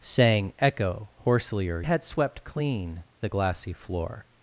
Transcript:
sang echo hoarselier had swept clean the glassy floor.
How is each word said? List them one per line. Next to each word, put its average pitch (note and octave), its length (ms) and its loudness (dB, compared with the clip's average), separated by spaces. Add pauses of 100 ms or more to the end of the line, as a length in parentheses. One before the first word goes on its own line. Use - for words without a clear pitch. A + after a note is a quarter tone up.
sang G#2+ 580 4
echo G#2 500 0 (160)
hoarselier G2 580 0
had E3 200 0
swept - 400 -2
clean G2 580 -4 (180)
the G#2+ 80 -4
glassy F#2+ 460 -2
floor. F2 540 -6 (160)